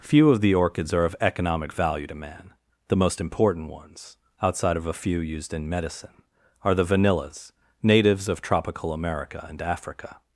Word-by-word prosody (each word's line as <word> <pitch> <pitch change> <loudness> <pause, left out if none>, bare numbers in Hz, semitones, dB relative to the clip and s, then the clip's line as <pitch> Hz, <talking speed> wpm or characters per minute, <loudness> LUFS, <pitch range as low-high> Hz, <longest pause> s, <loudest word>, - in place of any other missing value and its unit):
Few 150 0 +6
of 125 -7 +5
the 100 -2 +5
orchids 90 -3 0
are 85 -1 +3
of 85 - -3
economic 80 -4 -1
value 75 -2 -2
to 80 - -13
man. 75 -1 -15 0.3
The 95 - +2
most 95 -2 +2
important 85 -2 0
ones, - - -17 0.2
outside 85 - +1
of 85 0 -5
a 80 - -3
few 90 -2 -3
used 80 -1 -7
in 75 -1 -6
medicine, 90 -1 -7 0.4
are 100 - +3
the 95 0 +2
vanillas, 95 0 +1 0.3
natives 105 -2 +5
of - - -3
tropical 80 - -2
America 80 -3 -6
and - - -13
Africa. - - -7
85 Hz, 175 wpm, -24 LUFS, 80-95 Hz, 0.4 s, Few